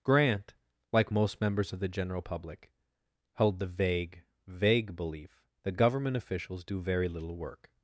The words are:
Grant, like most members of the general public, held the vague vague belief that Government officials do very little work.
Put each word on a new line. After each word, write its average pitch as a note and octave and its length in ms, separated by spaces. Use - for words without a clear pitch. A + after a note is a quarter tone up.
Grant, C3 520
like A2 220
most G#2+ 300
members G2+ 320
of F2+ 60
the F#2+ 100
general F#2 320
public, E2+ 520
held G#2 260
the F#2+ 80
vague F2+ 580
vague G2+ 480
belief D#2+ 520
that F2+ 160
Government C3 400
officials F#2 480
do F#2+ 160
very F2+ 260
little E2+ 300
work. D#2 340